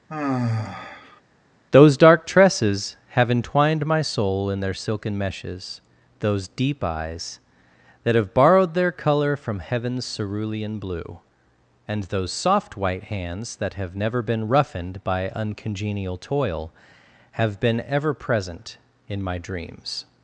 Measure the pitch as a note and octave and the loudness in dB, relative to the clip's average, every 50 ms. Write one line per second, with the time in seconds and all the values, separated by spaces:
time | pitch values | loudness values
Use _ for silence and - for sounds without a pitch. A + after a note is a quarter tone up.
0 | _ _ D#3+ D3+ D3 C#3 C3+ B2 A#2+ A#2 A2+ A2 G#2+ G2 F#2 F#2 - - - - | _ _ -8 -6 -2 -2 0 0 0 0 0 -2 -4 -6 -10 -12 -14 -16 -18 -20
1 | - - - _ _ _ _ _ _ _ _ _ _ _ - C3 D3+ D3+ C3+ - | -20 -20 -20 _ _ _ _ _ _ _ _ _ _ _ 8 10 10 10 10 8
2 | E3 D#3+ E3+ E3 - - - F#3 G3 F#3 - - A#2 G#2 G2+ G2 - - - _ | 8 8 8 8 2 2 6 6 6 6 6 2 0 0 0 0 -4 -10 -14 _
3 | _ _ - B2+ B2 A2+ B2 A#2+ A2+ - - C#3+ D3 D3+ D#3+ D#3 D3 D3+ D#3+ D#3 | _ _ 2 2 2 4 2 0 0 0 2 2 4 4 2 0 0 0 0 0
4 | D3+ - - - G#2 G2 F#2+ G2 G2 G2 G2 G2 G2 F#2+ F#2 - - - A2 G#2 | 0 -2 -2 0 0 2 0 0 0 -2 -2 -2 -2 -4 -4 -4 -4 -4 -4 -4
5 | - A2 G2+ G2+ G2 F#2+ - - - F#2 F2+ G2 - - - - _ _ _ _ | -4 -4 -4 -2 -4 -4 -6 -8 -10 -10 -10 -10 -12 -16 -18 -18 _ _ _ _
6 | _ _ _ _ - G#2+ G2+ G2 F2+ - _ - B2+ C#3 C#3+ _ - F2 D#2+ D#2+ | _ _ _ _ 0 0 0 0 -2 -6 _ -2 -2 -2 -2 _ -4 -4 -4 -4
7 | D#2+ D#2+ E2 E2+ - - - - _ _ _ _ _ _ _ _ _ _ _ _ | -6 -6 -8 -8 -10 -12 -14 -18 _ _ _ _ _ _ _ _ _ _ _ _
8 | _ A#2 A2+ A#2 G#2+ F#2+ _ C3 C3 D#3+ F#3 F#3+ F#3+ E3+ D#3+ F3+ F3+ F3+ E3+ - | _ 2 2 2 0 2 _ 4 6 6 6 6 4 2 0 0 -2 -2 -2 -2
9 | - D#3 D3 D3 D3 C#3+ C#3+ C#3 - A#2+ G#2 F#2+ E2+ - B2 A#2+ A#2 B2 B2+ B2+ | -2 0 2 2 0 0 -2 -4 -4 -6 -6 -6 -4 -4 -4 -4 -2 -4 -6 -6
10 | A#2+ - - - G#2+ G2 G2+ G#2 A2 A2 G#2+ G#2+ G#2+ G#2 G#2+ G#2 G2+ F#2+ F2+ E2 | -8 -8 -6 -6 -6 -4 -4 -4 -4 -4 -4 -6 -6 -6 -6 -6 -6 -6 -6 -6
11 | - - F2+ - _ _ _ _ _ _ _ _ _ _ _ _ _ - G#2+ G#2+ | -8 -10 -14 -16 _ _ _ _ _ _ _ _ _ _ _ _ _ -6 -6 -6
12 | F#2+ F2 - F#2+ F#2 F2 - - - F3+ G3 G#3 - - - G2+ G2 F#2 F#2 F#2+ | -4 -4 -4 -4 -2 -4 -6 -2 0 2 2 2 0 -4 -8 -2 -2 -2 -2 -4
13 | G2 - G#2+ G2 F2+ E2+ E2+ G2 A#2 - - _ G#2+ F#2 - G2 G2 F2 F#2 G2+ | -6 -6 -6 -6 -4 -6 -6 -8 -8 -10 -8 _ -6 -6 -4 -6 -8 -6 -4 -2
14 | G#2 A2+ A#2 B2 A2 A2 A#2 A2 A2 G#2+ B2+ D3 C#3+ - - F#2 F2 F#2 F#2 F#2 | -2 0 0 -2 -2 -2 -2 -2 0 2 2 2 2 0 -4 -8 -8 -8 -10 -8
15 | _ F#2+ F#2 F#2 F#2 G2 - - A2 G#2 G#2 - - A2 G#2 F#2 G#2+ G#2+ G2+ G2+ | _ -2 -2 -2 -2 -4 -6 -6 -6 -6 -6 -6 -8 -8 -6 -4 -4 -4 -4 -4
16 | G2 F#2 F#2 F2+ - - C#3 C#3+ C3+ G#2 E2 D#2 D#2+ D#2+ _ - - - - - | -4 -6 -6 -8 -6 -4 -2 -2 -2 -2 -2 -4 -6 -8 _ -20 -20 -20 -20 -20
17 | _ _ _ _ _ _ _ - A2+ A2 G2+ G2 - A#2 A2+ A#2 - A2+ C#3 C#3+ | _ _ _ _ _ _ _ -2 -2 -2 0 0 0 0 0 0 -2 -2 -4 -2
18 | C#3+ D#3 C#3 _ - - B2 G#2+ F#2 F2+ E2+ E2 - - - _ _ _ _ _ | 0 -2 -4 _ -2 -2 -2 -2 -2 -6 -12 -14 -14 -18 -20 _ _ _ _ _
19 | _ - G#2 G2+ G2 F#2 F2+ F2+ E2+ - F#2+ F2 D#2+ F2 - - - - - - | _ -8 -6 -4 -4 -4 -4 -6 -6 -8 -8 -8 -8 -10 -14 -14 -12 -12 -12 -12
20 | - _ _ _ | -12 _ _ _